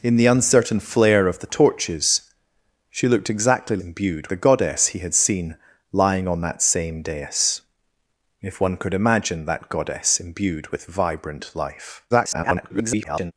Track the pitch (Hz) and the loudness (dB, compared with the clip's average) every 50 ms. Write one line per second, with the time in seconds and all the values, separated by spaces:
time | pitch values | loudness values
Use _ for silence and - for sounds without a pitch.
0 | - 120 120 117 117 120 123 127 120 - - 123 113 - 113 101 - - - 120 | 2 4 4 6 6 6 6 4 4 6 4 4 4 4 -2 -4 -4 -2 2 4
1 | 110 107 104 101 95 92 87 - - - - - 151 135 - - - - 85 76 | 6 6 6 6 4 2 0 -4 -10 -10 2 4 4 4 4 0 -6 -6 -4 -2
2 | - - - - _ _ _ _ _ _ _ _ _ _ _ _ _ _ _ - | 0 0 0 0 _ _ _ _ _ _ _ _ _ _ _ _ _ _ _ -2
3 | - 123 120 107 - - 110 104 107 127 127 - - - 110 95 90 87 82 - | 2 2 2 2 2 -2 -4 0 2 2 2 2 0 -6 -6 -4 -4 -10 -6 -2
4 | 101 95 82 78 78 - 98 92 - 135 135 110 95 78 67 - - - - 95 | -2 -2 -2 -4 -6 -8 -8 2 4 4 4 4 2 -2 0 -2 -2 -2 -2 -6
5 | 92 90 - - - - 107 92 85 80 82 _ _ _ _ _ _ _ - 98 | -6 -2 0 0 0 0 0 -2 -4 -6 -10 _ _ _ _ _ _ _ 0 2
6 | 95 98 95 95 92 90 87 85 85 82 - - - - - 90 82 82 80 80 | 2 4 2 0 -2 -2 -2 -2 -2 -6 -4 -2 -2 0 0 -2 -4 -4 -8 -8
7 | 82 - 78 73 71 - - - - - - - _ _ _ _ _ _ _ _ | -8 -8 -8 -8 -8 -8 -4 -2 -2 -2 -2 -6 _ _ _ _ _ _ _ _
8 | _ _ _ _ _ _ _ _ - 95 - - 98 92 92 90 - 95 95 95 | _ _ _ _ _ _ _ _ -12 -12 -4 -2 0 0 0 -2 -4 -2 -2 0
9 | 107 113 113 107 - - 87 80 78 78 82 - - _ - 80 76 76 67 67 | 2 2 2 2 0 -4 -8 -6 -4 -6 -6 -6 -6 _ -6 -6 -6 -6 -8 -6
10 | - - - - 90 85 82 - 101 95 82 76 73 - - 82 - - 82 98 | -2 -2 -2 -2 -4 -10 -6 -2 -2 -2 -2 -4 -6 -8 -10 -10 -10 -8 -2 -2
11 | 92 85 80 76 - 78 73 73 - - _ 82 73 69 - - - - - - | 0 0 -2 -4 -8 -10 -10 -10 -14 -12 _ -6 -6 -6 -8 -14 -18 -18 -18 -20
12 | _ _ 120 120 110 - - 78 85 - 92 - - - - - 113 113 117 104 | _ _ 2 2 2 2 -4 -4 -2 -2 -2 -2 -4 -6 -6 -6 -4 -2 -4 -4
13 | - - - 80 92 85 - | -4 -6 -6 -6 -6 -6 -8